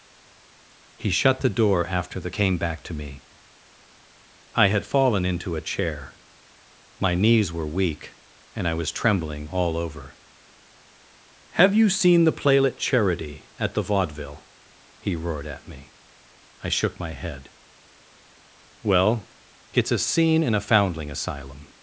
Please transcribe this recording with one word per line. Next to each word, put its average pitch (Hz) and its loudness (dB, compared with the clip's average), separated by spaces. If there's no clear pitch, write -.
He 101 -4
shut 127 2
the 127 0
door 98 2
after 92 -4
the 87 -8
came 95 2
back 82 -4
to 85 -8
me. 71 -10
I 107 4
had 98 0
fallen 120 2
into 87 -2
a 78 -4
chair. 78 -6
My 90 2
knees 104 4
were 80 -4
weak, 82 -4
and 95 -2
I 82 0
was 80 -4
trembling 78 -2
all 87 0
over. 78 -6
"Have 196 4
you 220 4
seen 175 4
the 160 2
playlet 135 2
Charity 85 0
at 107 -2
the 107 0
Vaudeville?" 78 -2
he 92 -4
roared 80 -6
at 71 -12
me. 71 -16
I 92 -4
shook - -4
my 82 -4
head. 69 -8
"Well, 101 2
it's 123 2
a 113 0
scene 165 2
in 117 2
a 104 2
foundling 90 2
asylum. 71 -8